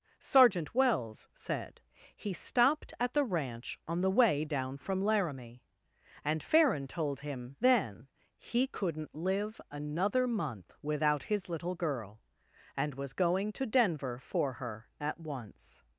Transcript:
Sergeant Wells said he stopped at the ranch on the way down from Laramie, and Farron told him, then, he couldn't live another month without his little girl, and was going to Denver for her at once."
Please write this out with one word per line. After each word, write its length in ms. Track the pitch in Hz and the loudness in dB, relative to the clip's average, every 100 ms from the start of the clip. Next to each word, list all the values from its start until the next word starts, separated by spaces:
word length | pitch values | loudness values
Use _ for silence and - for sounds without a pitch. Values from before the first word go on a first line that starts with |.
| _ _ | _ _
Sergeant 540 | - 269 247 180 151 | 2 6 8 6 0
Wells 520 | 247 262 160 113 107 - | 2 2 2 -2 -10 -16
said 480 | - - 139 104 - _ _ - | -14 -4 -2 -4 -12 _ _ -20
he 180 | _ 208 | _ -6
stopped 600 | 180 - - 247 302 - - | -4 -2 2 2 2 -8 -4
at 140 | 247 | -2
the 100 | 294 | 0
ranch 560 | 254 175 131 117 - - - | 0 0 -2 -6 -8 -10 -4
on 140 | 170 | 0
the 100 | 185 | 2
way 340 | 196 226 147 | 4 4 2
down 320 | 151 143 131 139 | 0 0 -2 -6
from 260 | - 190 | -4 -2
Laramie, 600 | 202 214 175 135 117 123 _ _ _ _ _ - | 2 2 0 -4 -10 -16 _ _ _ _ _ -6
and 180 | 147 156 | -2 -2
Farron 440 | - 320 294 151 139 | 4 4 4 2 -4
told 340 | - 151 139 | -2 -2 -2
him, 340 | 147 131 123 139 | -4 -6 -8 0
then, 480 | 247 240 120 98 135 _ _ | 2 4 0 -8 -18 _ _
he 320 | _ - - 262 | _ -4 0 0
couldn't 460 | - 180 151 151 | 0 -2 -2 -6
live 480 | 151 180 196 214 - - | -4 -2 0 -2 -8 -10
another 580 | 147 151 156 196 247 254 | -6 -4 0 0 2 0
month 460 | 226 151 107 - - | 0 -2 -4 -12 -8
without 420 | 147 151 151 147 | -4 2 4 2
his 260 | - 208 - | 0 -4 -2
little 260 | 165 170 180 | -4 -4 -2
girl, 460 | 160 131 101 107 _ _ _ _ - - | -2 -2 -6 -14 _ _ _ _ -10 -4
and 180 | 147 | -4
was 200 | 131 139 | -2 -6
going 380 | - 175 185 208 | 0 2 2 -2
to 120 | - 247 | -4 0
Denver 520 | 262 208 156 131 123 | 2 2 0 -4 -6
for 360 | - 180 143 | -2 0 0
her 360 | 117 123 110 - _ | -2 -6 -6 -12 _
at 200 | 147 - | -4 -4
once." 640 | 160 135 110 - - - _ | -6 -6 -6 -14 -20 -20 _